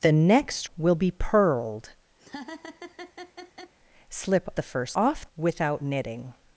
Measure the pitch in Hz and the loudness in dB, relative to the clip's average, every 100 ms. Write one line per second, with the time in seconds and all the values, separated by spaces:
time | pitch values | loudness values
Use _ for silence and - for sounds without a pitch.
0 | 165 156 165 240 302 - - - 165 170 | 6 6 6 4 2 -8 -10 -2 0 2
1 | 180 - - 214 190 127 117 107 - - | 0 0 2 4 4 2 -4 -8 -14 -20
2 | _ _ - 285 262 320 330 - 349 - | _ _ -16 -14 -12 -14 -18 -18 -18 -16
3 | 349 - 359 - 359 - 370 _ _ _ | -18 -18 -18 -18 -20 -20 -20 _ _ _
4 | _ - - 190 - - - 135 127 - | _ -10 0 0 0 -8 -4 -6 -4 0
5 | 233 302 - - 165 - 151 147 139 139 | 0 0 -12 -2 -2 0 -2 -2 -2 -4
6 | 123 117 127 - _ | -4 -10 -14 -18 _